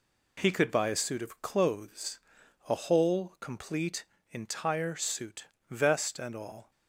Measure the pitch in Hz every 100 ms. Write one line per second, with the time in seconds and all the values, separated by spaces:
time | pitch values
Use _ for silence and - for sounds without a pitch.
0 | _ _ _ - 190 185 147 120 107 107
1 | - 123 117 - - 202 175 104 107 -
2 | - - _ _ _ _ - 117 - 170
3 | 165 185 180 _ - 120 - 156 170 -
4 | - _ _ 120 110 - 165 156 165 160
5 | - - 113 - - _ _ 117 143 151
6 | - - 123 113 107 110 _ _